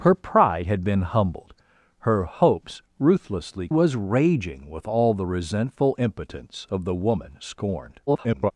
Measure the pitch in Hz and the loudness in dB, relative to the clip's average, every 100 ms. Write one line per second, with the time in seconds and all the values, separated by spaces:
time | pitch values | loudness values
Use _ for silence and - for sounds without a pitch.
0 | 175 185 - 220 143 85 87 101 95 101 | 6 4 2 4 4 2 -2 -2 0 0
1 | 90 117 95 76 - _ _ _ _ _ | 0 0 0 -4 -16 _ _ _ _ _
2 | - 107 90 - 170 90 - - _ _ | 0 0 -2 2 4 4 -6 -20 _ _
3 | 139 190 - 95 - - 90 156 170 127 | 2 2 -2 -8 -8 -10 -2 2 2 0
4 | 98 120 165 156 90 67 71 78 107 113 | 0 2 2 2 -2 -10 -14 -12 -4 2
5 | 117 101 90 90 82 104 123 _ 139 - | 2 2 -2 -2 -2 -2 -4 _ 0 2
6 | 120 - 78 71 - - - 98 90 90 | -2 -4 -12 -12 -14 -18 -8 -6 -4 -2
7 | 104 104 - - - - 101 85 - - | -2 -2 -6 -18 -18 -8 -6 -6 -10 -10
8 | - 147 120 107 101 | -4 -2 -2 -2 -2